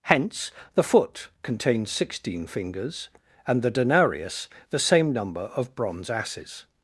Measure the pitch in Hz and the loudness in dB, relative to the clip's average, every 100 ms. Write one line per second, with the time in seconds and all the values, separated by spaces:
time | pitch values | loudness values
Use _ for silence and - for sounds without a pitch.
0 | - 156 180 - - - - - 160 220 | 4 2 2 -6 -12 -12 0 0 6 4
1 | - - - _ - 110 139 113 107 - | 4 -8 -18 _ -6 -2 2 0 -2 -4
2 | 175 - - 87 80 - 90 92 123 - | -4 -4 -6 -6 -6 -6 -6 -6 -8 -10
3 | - _ _ _ - 123 120 120 123 165 | -16 _ _ _ 0 2 2 2 4 6
4 | 147 76 87 - - - _ 143 - 170 | 4 0 -8 -10 -12 -18 _ -2 4 4
5 | 156 120 98 85 101 - 127 - 110 87 | 4 0 -2 -4 -4 -4 -4 -2 -4 -4
6 | 90 113 - - 78 - - _ | -6 -6 -6 -10 -14 -18 -20 _